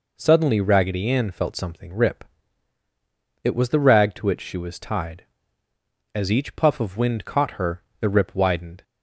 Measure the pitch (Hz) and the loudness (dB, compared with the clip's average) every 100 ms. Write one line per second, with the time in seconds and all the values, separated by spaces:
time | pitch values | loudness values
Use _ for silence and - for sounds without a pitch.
0 | _ _ - 160 156 107 98 98 92 92 | _ _ 4 4 4 2 4 2 2 -2
1 | 107 131 110 - 80 - 90 85 87 95 | -2 -2 -4 -4 -6 -4 -10 -10 -12 0
2 | 113 - - _ _ _ _ _ _ _ | 0 0 -20 _ _ _ _ _ _ _
3 | _ _ _ _ 123 - 123 151 139 110 | _ _ _ _ -4 -2 0 2 6 6
4 | 104 - 104 92 - 90 87 - - 104 | 4 0 -4 -4 -6 -8 -8 -12 -6 -6
5 | 82 82 _ _ _ _ _ _ _ _ | -6 -12 _ _ _ _ _ _ _ _
6 | _ 107 95 113 147 - 156 - 107 95 | _ -6 -2 -2 -4 0 0 0 -6 -2
7 | 120 113 - 143 143 - 87 85 _ _ | -4 -4 -4 -2 -2 -2 -4 -4 _ _
8 | 107 101 95 95 92 87 85 87 _ _ | 0 0 0 0 0 0 -6 -18 _ _